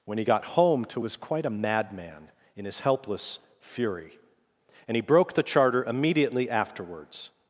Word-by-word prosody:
When 105 Hz, -, -7 dB
he 110 Hz, -, -1 dB
got 105 Hz, -, +2 dB
home 165 Hz, -8 st, +3 dB
to 120 Hz, -, -8 dB
Was 115 Hz, -1 st, -5 dB
quite 155 Hz, +6 st, -4 dB
a -, -, -2 dB
madman 100 Hz, -8 st, -4 dB, 0.2 s
in 100 Hz, -, -13 dB
his 100 Hz, -, -7 dB
helpless 130 Hz, -8 st, -2 dB, 0.2 s
fury. 95 Hz, -10 st, -6 dB, 0.7 s
And 115 Hz, -, -5 dB
he 115 Hz, -, +2 dB
broke 165 Hz, +9 st, +4 dB
the 160 Hz, -, +3 dB
charter 130 Hz, -4 st, +3 dB
immediately 130 Hz, 0 st, +1 dB
afterwards. 110 Hz, -4 st, -6 dB
115 Hz, 160 wpm, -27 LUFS, 105-135 Hz, 0.7 s, broke